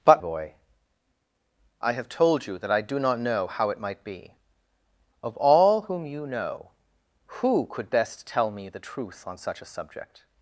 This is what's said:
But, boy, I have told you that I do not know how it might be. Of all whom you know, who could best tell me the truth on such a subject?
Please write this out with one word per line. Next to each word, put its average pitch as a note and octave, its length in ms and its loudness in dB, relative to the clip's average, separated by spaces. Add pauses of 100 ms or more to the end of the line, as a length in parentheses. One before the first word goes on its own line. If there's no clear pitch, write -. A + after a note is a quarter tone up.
But, D#3 200 8
boy, D#2+ 360 -8 (1300)
I A#2+ 100 0
have A#2+ 160 -6
told E3 400 2
you G2 100 -6
that G2+ 140 -4
I G#2 100 6
do C#3 180 -6
not C3 200 0
know A2+ 280 0
how G#2+ 220 -2
it - 120 -6
might G2 240 -10
be. F#2 300 -14 (840)
Of A2+ 160 -8
all F#3 440 6
whom F#3 240 -8
you D3 200 -10
know, G#2+ 460 -8 (540)
who A#3 420 0
could G#2+ 220 -8
best - 360 -2
tell A2+ 240 0
me G2+ 200 -10
the F#2+ 100 -14
truth - 480 -12
on F2+ 100 -12
such - 240 -8
a - 60 -18
subject? - 560 -14 (200)